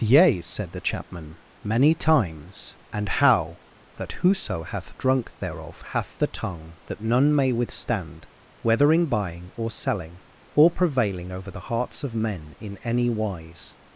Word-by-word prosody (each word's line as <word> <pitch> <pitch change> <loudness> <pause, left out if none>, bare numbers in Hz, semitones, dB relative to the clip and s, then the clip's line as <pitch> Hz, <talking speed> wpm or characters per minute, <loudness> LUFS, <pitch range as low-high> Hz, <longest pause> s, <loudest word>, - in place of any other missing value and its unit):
"Yea," 130 - +6
said 85 - +1
the - - -8
chapman, 80 -3 -5 0.2
"many 125 +9 +4
times; 110 - 0 0.2
and 105 0 -3
how - - +3 0.4
that - - -6
whoso 180 - +2
hath - - -8
drunk 130 -2 0
thereof 80 -5 -8
hath - - -4
the - - +2
tongue 80 -1 -6
that - - -7
none 125 +7 +3
may 135 -3 +3
withstand, 100 -8 -1 0.3
whether 115 +7 +4
in 170 +2 +4
buying 90 - -4
or 115 -1 -3
selling, 90 -5 0 0.3
or 155 +3 +8
prevailing 115 - 0
over 95 +1 -8
the 100 -2 -11
hearts 120 +4 0
of 130 -5 -5
men 95 -10 -4
in 100 -2 -9
any 120 0 0
wise. 85 -7 -5
110 Hz, 150 wpm, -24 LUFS, 90-130 Hz, 0.4 s, or